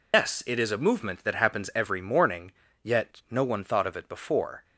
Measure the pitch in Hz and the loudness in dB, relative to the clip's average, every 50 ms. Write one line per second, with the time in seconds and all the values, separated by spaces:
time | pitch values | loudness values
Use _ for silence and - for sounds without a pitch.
0 | _ _ - 220 - - - - - - 120 117 117 107 104 104 143 202 247 220 | _ _ 4 4 4 2 -6 -8 -4 -4 0 0 0 0 0 2 2 2 2 2
1 | - 101 90 - _ 107 98 - 113 110 - 107 98 - - 113 110 98 98 90 | -2 -6 -6 -2 _ -4 0 2 2 2 2 -2 -8 -4 -4 -4 -2 -2 -4 -6
2 | 90 98 123 165 175 120 90 85 87 90 _ _ _ _ _ _ _ 107 120 113 | -4 0 2 4 4 2 0 -6 -10 -16 _ _ _ _ _ _ _ 0 0 0
3 | 107 _ - - _ _ 113 127 135 127 117 101 95 - 117 101 92 95 87 90 | 0 _ -12 -20 _ _ -2 -2 0 0 -2 -4 -2 0 0 0 0 0 -4 -6
4 | - _ - - - - 160 117 82 - 64 - _ _ _ | -10 _ -14 -14 -4 0 0 0 0 -2 -8 -16 _ _ _